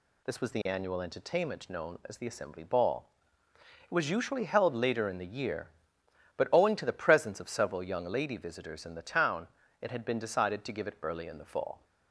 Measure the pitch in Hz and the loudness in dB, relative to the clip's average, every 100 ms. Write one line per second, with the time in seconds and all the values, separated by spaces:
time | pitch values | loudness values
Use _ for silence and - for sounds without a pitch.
0 | _ _ - - 120 110 95 95 95 92 | _ _ -10 -4 -2 -2 0 -2 -2 -4
1 | 90 98 - 175 160 120 - 87 80 85 | -4 -8 -4 -2 -2 -6 -8 -6 -6 -10
2 | - - 120 - 69 78 82 123 107 62 | -14 -10 -8 -8 -12 -12 0 4 4 2
3 | - _ _ _ _ _ - - _ 175 | -8 _ _ _ _ _ -20 -20 _ -2
4 | 147 208 - 269 175 208 180 117 127 117 | 0 -2 -2 -4 4 6 6 4 2 2
5 | 104 90 90 123 123 80 78 _ _ _ | 0 -2 -8 -4 -2 -2 -8 _ _ _
6 | _ _ _ - 135 160 208 214 135 - | _ _ _ -2 6 6 6 2 -2 2
7 | - 156 110 98 - - 104 92 92 90 | 6 6 6 -8 -8 0 0 0 -4 -4
8 | 87 117 147 104 85 82 82 78 85 82 | -2 -4 -2 -6 -8 -10 -12 -12 -10 -12
9 | - 165 139 87 85 _ _ _ 117 123 | -2 2 2 0 -8 _ _ _ -8 -6
10 | 113 117 110 - 104 101 110 104 104 - | -4 -4 -2 2 2 0 -6 -6 -6 -6
11 | 78 85 82 78 71 - - - _ _ | -6 -6 -8 -12 -6 -6 -6 -12 _ _
12 | _ | _